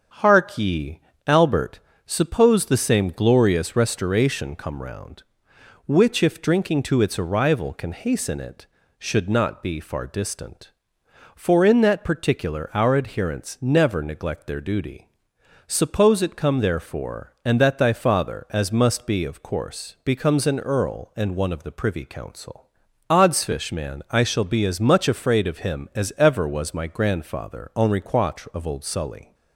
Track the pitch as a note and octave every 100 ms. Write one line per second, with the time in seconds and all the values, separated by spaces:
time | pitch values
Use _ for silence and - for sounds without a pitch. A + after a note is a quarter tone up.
0 | _ - G#3 G3+ - - G2+ E2 C#2+ D#2+
1 | _ _ - D#3 E3 F#2 B1+ - _ _
2 | - - D#3+ - A#3 G#3+ - B2+ - G#2+
3 | F#2+ - G#2+ B2+ A2 F2 D#2 A#2+ A#2 -
4 | F2+ G2 C3+ - C#2 D2 D#2+ C#2+ B1+ G#1+
5 | G1+ - _ _ _ _ - _ - D3
6 | A#3 - E3 - - F3+ F#3 D3+ - C3
7 | G2+ - E2+ G2+ C#3+ C#3 C#2+ - F2 E2+
8 | A#3+ B3+ - C#2+ B1 - - _ _ _
9 | - A2+ F#2 A#2 G2 - F#2 D#2 - D2
10 | B1+ G2+ G2+ - - - - _ _ _
11 | _ _ - _ - F3 F#3+ A#3+ G#3+ G3
12 | - D#3 - - E2 D2+ - G#2 A#2 C#3
13 | B2 - F2+ C#2 - - B2+ D3+ D3+ F2+
14 | D2 D2+ E2+ D2 - D2 D2+ G#2 C#2 C2
15 | _ _ _ _ _ _ _ - D#3+ -
16 | G#3 G#3 F3 - D3 C3+ G2+ E2 - D#2+
17 | B1+ A#1 - _ B2 A#2 C3+ - B2 A2+
18 | B2+ G2+ D#2+ G#1+ - G#2+ F#2+ A2+ A#2+ -
19 | - G2+ D2 - - F#2 G1+ - - _
20 | - C3 D#3 D3 C#3+ C#3 - C#3 E2 A1
21 | - - G#2 F2+ F#2+ D#2+ D2+ - A2+ E2+
22 | C2 - G1+ - - - _ _ _ _
23 | _ E3+ F#3+ D3 - D2+ - E2+ C#2 C#2
24 | - A#2 A#2 - F#2 A#2 G2+ F2+ A#2 F#3
25 | - A2+ C3+ A2+ F#2 D#2+ G2 D2 C#2 -
26 | F#2+ - D3+ C3 D2+ D2 D2+ E2 E2 -
27 | G#2+ F2+ - C#2+ G#1+ A#1+ G#1 - A2 G2
28 | - B2+ F2+ - - F2+ E2 C#2 - F#2+
29 | D2 G#1+ - _ _